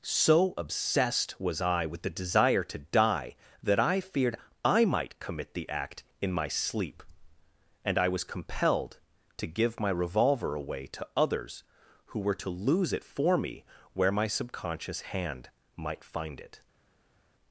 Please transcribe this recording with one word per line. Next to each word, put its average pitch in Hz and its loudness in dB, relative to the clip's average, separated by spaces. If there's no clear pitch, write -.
So 175 4
obsessed - -2
was 87 0
I 90 2
with 80 -6
the 95 -2
desire 95 4
to - -8
die 76 2
that 101 4
I 170 2
feared 123 0
I 202 6
might 92 0
commit 76 -6
the 85 -4
act 71 -6
in 95 0
my 80 0
sleep, - -4
and 95 2
I 92 4
was 90 0
compelled 90 -2
to - -4
give 110 0
my 104 2
revolver 92 2
away 69 -6
to - -10
others 95 -2
who - -6
were 98 2
to - -6
lose 117 0
it - -4
for 165 0
me 69 -4
where 92 4
my 104 2
subconscious - -6
hand 76 -6
might 80 -6
find 78 -8
it. - -20